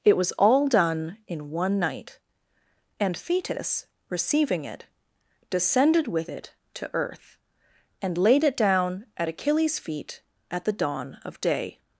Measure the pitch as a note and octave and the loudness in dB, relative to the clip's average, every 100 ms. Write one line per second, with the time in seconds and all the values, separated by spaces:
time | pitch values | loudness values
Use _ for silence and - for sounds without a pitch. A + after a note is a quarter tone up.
0 | G#3 F3+ F3+ - G#3 C4+ C#4+ G#3 E3+ D#3+ | 4 4 0 2 4 4 4 2 2 -2
1 | D#3+ G3+ - D#3+ D3 D#3+ F#3+ G3+ E3+ B2+ | -6 -10 -10 -8 -6 -4 0 0 -2 -4
2 | - - _ _ _ _ _ _ _ _ | -12 -20 _ _ _ _ _ _ _ _
3 | G3 F3 - F4+ - - - - - _ | -2 -2 -2 -4 -2 -6 -4 -6 -8 _
4 | _ F3 - D4+ D4+ E3+ C3 F2+ - _ | _ -4 0 0 0 -2 -4 -12 -16 _
5 | _ _ _ _ _ F#3 - B3 D4 E4 | _ _ _ _ _ 0 2 4 4 4
6 | C4+ E3 D#3+ C#3+ - _ _ - - E3 | 0 -4 -4 -10 -14 _ _ -10 -4 -2
7 | D3 - - _ _ _ _ _ _ _ | -4 -6 -20 _ _ _ _ _ _ _
8 | F#3 E3+ G3+ C#4 D4+ B3+ G#3 F#3+ F3+ F#3 | -4 2 4 6 4 2 2 2 0 -4
9 | - - E3 E3 C#4+ D4+ D#4 - - D3+ | -10 -6 -6 -2 0 2 0 -2 -6 -8
10 | - - _ _ _ F3+ - G#3+ D3+ C#3+ | -8 -16 _ _ _ -4 -4 -2 -2 -2
11 | C3+ B2 - - F3 C3+ F#2 - _ | -8 -10 -14 -4 -2 -2 -4 -10 _